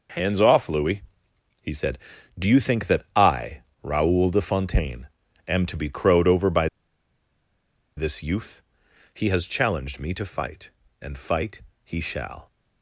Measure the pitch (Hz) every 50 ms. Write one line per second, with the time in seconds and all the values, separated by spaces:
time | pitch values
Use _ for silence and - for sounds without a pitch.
0 | _ _ - - 90 98 104 95 107 117 143 143 - - 78 76 73 80 101 104
1 | - - _ _ _ _ _ _ _ _ _ _ _ - 76 - - 69 65 -
2 | - - - - - _ _ - 90 98 120 135 - - 123 113 - - 90 78
3 | - _ _ 104 101 90 69 60 57 57 - - _ _ _ _ - 69 73 76
4 | 78 82 90 90 92 92 87 101 98 - 101 98 95 90 - - 80 67 60 58
5 | 62 - _ _ _ _ _ _ _ - 87 92 90 - - 78 78 73 - -
6 | - 98 87 87 85 92 90 90 95 95 85 82 80 82 _ _ _ _ _ _
7 | _ _ _ _ _ _ _ _ _ _ _ _ _ _ _ _ _ _ _ 76
8 | 78 78 - - 73 76 90 110 - - - - _ _ _ _ _ _ _ _
9 | _ _ _ - 107 101 95 90 85 - - - 131 113 90 71 65 69 69 -
10 | 67 80 90 - 104 - - - 69 64 - - - - _ _ _ _ _ _
11 | - 71 71 69 - - 87 80 98 110 - - - - _ _ _ _ - 82
12 | 80 - - 71 58 - - - - _ _ _ _ _ _ _